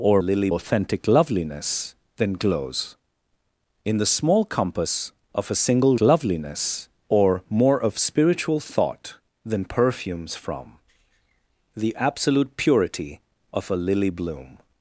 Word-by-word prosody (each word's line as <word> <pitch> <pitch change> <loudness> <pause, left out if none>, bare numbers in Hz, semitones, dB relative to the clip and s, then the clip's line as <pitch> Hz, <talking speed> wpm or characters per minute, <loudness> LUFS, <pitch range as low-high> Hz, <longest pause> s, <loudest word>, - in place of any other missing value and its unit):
Or 100 -2 +5
lily 95 +1 +1
authentic 95 +3 -2
loveliness 90 - +1 0.2
than 105 -4 0
glows 65 -7 -2 0.9
In 110 +1 0
the 105 - 0
small 190 +8 +3
compass 90 - -2 0.2
of - - -4
a - - -2
single 130 +1 +4
loveliness? 100 - +1 0.2
Or 95 -3 +3
more 130 +6 +4
of 110 -2 -1
spiritual 160 0 +2
thought - - -3 0.3
than 110 -3 -3
perfumes 95 -8 -2
from - - -10 1.0
The 110 +1 -2
absolute 140 0 0
purity 75 +1 +1 0.3
of - - -5
a - - 0
lily 95 +2 0
bloom? 80 -8 -9
105 Hz, 120 wpm, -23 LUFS, 90-130 Hz, 1.0 s, Or